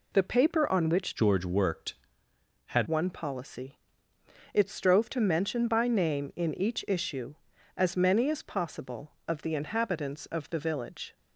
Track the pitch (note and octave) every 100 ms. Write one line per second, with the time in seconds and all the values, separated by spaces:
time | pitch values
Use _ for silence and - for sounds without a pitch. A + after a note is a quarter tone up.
0 | _ G3 F#3 A#3+ D4 D#4+ D4+ F#3 D#3+ F3
1 | - - G#2+ G2 F2+ F#2 F#2 - - -
2 | _ _ _ _ _ _ _ B2+ A2 D#3
3 | F3+ - D3+ C3 - - C3+ _ _ _
4 | _ _ _ - - G#3 G3 - F#3 F#3
5 | A3+ B3+ G#3 E3 G3+ A#3+ A#3 A3+ B3 A3+
6 | E3 C#3+ C#3+ - E3 - G#3 - - F#3
7 | - C3+ A#2+ D3+ _ _ _ - F3+ F3+
8 | F#3 G3+ C4+ D#4 - G3+ E3+ - C3+ A#2+
9 | D3+ _ - D#3 E3 D3+ D3+ A3 A3+ E3
10 | C#3 C#3+ - D#3+ - D#3+ D#3+ D3+ A#2 -
11 | - _ _